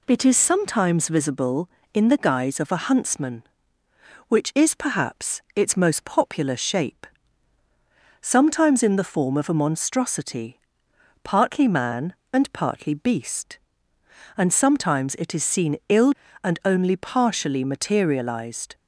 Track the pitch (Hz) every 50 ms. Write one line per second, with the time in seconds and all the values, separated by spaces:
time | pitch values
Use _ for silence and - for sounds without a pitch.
0 | _ - 254 240 - 262 247 - - - 349 403 415 - - 226 190 175 170 170
1 | - - 160 160 147 156 131 127 131 127 127 143 175 _ _ _ _ _ - 214
2 | 214 233 285 285 - 160 135 127 127 135 - - 151 - 190 165 - - 269 247
3 | - - - - 143 127 120 113 _ _ _ _ _ _ _ _ _ _ _ _
4 | _ - - - _ _ 226 220 - - _ 269 311 311 - _ - 294 233 196
5 | 135 - - _ - - - - _ _ _ - 208 - - 190 185 165 147 -
6 | _ - - - - _ - - 147 135 127 - - - - 190 143 110 _ _
7 | - - _ _ _ _ _ _ _ _ _ _ _ _ _ _ _ _ _ _
8 | _ _ _ _ - - - 247 285 311 302 - 320 302 277 240 240 214 196 190
9 | 175 - - 165 139 131 135 147 143 - 170 156 143 151 160 - - - - 262
10 | 254 - - - - - - 123 113 113 - _ _ _ _ _ _ _ _ _
11 | _ _ _ _ _ - - 196 247 - - - 285 240 180 139 123 120 120 120
12 | 143 180 - _ _ _ - 262 269 - - - 165 135 - - - 147 151 147
13 | _ 247 233 156 - - - - - _ - _ _ _ _ _ _ _ _ _
14 | _ _ _ - - - - - 185 180 - - 277 269 294 269 - 185 147 135
15 | 131 135 - - 165 - - 156 - - - 196 175 151 147 - _ - 202 214
16 | 240 277 269 _ _ _ _ - - 190 170 - - 196 190 185 185 180 190 185
17 | - - - 254 247 226 185 - - 156 135 135 127 135 139 - - - 208 208
18 | 190 160 139 131 120 123 117 113 113 117 117 - - _ - _ _